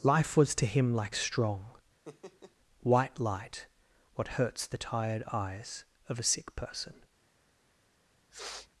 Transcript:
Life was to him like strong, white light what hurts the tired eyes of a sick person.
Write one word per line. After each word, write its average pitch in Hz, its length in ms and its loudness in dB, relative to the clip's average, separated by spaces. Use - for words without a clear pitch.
Life 147 320 4
was 147 200 8
to - 100 2
him 120 300 4
like 107 200 -2
strong, 107 580 0
white 123 400 2
light 107 480 -6
what - 140 -4
hurts - 360 -2
the - 140 -10
tired 110 520 -4
eyes 101 540 -6
of 120 80 -4
a 117 60 -6
sick - 320 -2
person. - 500 -10